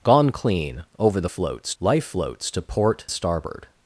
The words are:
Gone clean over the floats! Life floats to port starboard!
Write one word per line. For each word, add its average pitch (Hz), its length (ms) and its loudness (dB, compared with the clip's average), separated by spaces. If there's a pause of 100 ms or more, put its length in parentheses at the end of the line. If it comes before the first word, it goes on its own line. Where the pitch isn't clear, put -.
Gone 143 280 6
clean 80 520 -4 (140)
over 101 240 2
the 85 80 -2
floats! 78 540 -6
Life 131 260 2
floats 71 500 -6
to 92 100 -6
port - 500 -2
starboard! - 560 -4 (180)